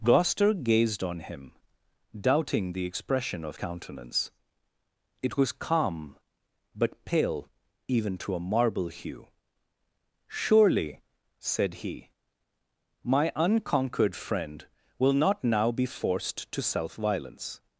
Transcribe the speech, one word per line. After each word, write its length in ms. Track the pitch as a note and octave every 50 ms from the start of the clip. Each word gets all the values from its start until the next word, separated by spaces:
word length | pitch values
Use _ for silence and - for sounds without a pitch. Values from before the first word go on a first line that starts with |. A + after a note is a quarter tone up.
| -
Gloucester 520 | A#2+ A#2+ D#3 F3+ - - - G3+ G#3 A3
gazed 480 | F3+ C3 A#2 A2 A2 A#2 A2+ G#2 - F#2+
on 160 | F2+ F2 E2+
him, 320 | - - E2+ C#2+ C2+ C2 - _ _ _ _ _ _ _ _ _ _ _ - G#2+
doubting 540 | G2 B2+ C3+ D#3 D#3 - - A2+ F#2+ F2+ F2
the 140 | F#2 F2+
expression 580 | F2+ - - - - C3+ C3 B2 - - F2 D#2+
of 140 | D2+ D#2+
countenance. 760 | - - F2 F2 E2+ - - D2 B1+ B1 A#1+ A#1 - - - _ _ _ _ _ _ _ _ _ _ _ _ _ _ _ _ _ _
It 160 | - B2 - -
was 180 | C3+ - -
calm, 600 | _ - - D#3+ E3 C#3 G2 E2+ D#2+ D2+ C#2+ C#2 _ _ _ _ _ _ _ _ _ _ _ _
but 300 | G#2+ A2+ A2+ - _ _
pale 420 | - E3+ E3 C3 F2+ D#2+ D2+ C#2+ _ _ _ _ _ _ _ _ -
even 300 | B2+ A#2 G#2+ G#2 F#2 F2
to 160 | - - F#2
a 60 | F2
marble 480 | F2 F#2 G#2 A#2 B2 A#2 F#2+ G2 F2+ E2+
hue. 400 | - - - E2 C#2 A#1 - _ _ _ _ _ _ _ _ _ _ _ _ _ _ _ _ _ _ _ _ _
"Surely," 720 | - - - - A3 A3 G#3+ F#3+ C3+ G#2 E2 D2 - - _ _ _ _ _ _ _ _
said 420 | - - - - G2+ F#2 F2+ -
he, 300 | - F#2+ D#2+ C2 B1+ _ _ _ _ _ _ _ _ _ _ _ _ _ _ _ _ _ _ _
"my 300 | - A#2+ C3 C#3 D#3 E3 -
unconquered 800 | C3 E3 F#3 A3 A3 - - - C3+ C3 B2+ - - A2 G2 F2
friend 520 | - - - A2 F#2 E2 D2+ D2+ D2+ - _ _ _ _ _ _ _
will 160 | B2+ C3+ C#3
not 280 | C#3 D3 F#3 G3+ _
now 300 | - A#2+ A2+ G#2+ A2 A#2
be 140 | A#2+ A#2 B2+
forced 680 | B2 - - - F#2+ F2+ F#2+ - - - - - _
to 80 | - -
self 360 | B2+ - - F2 D#2+ E2 -
violence?" 680 | - G#2+ G#2+ G2+ E2+ C2+ B1+ A1 - - - - - _ _ _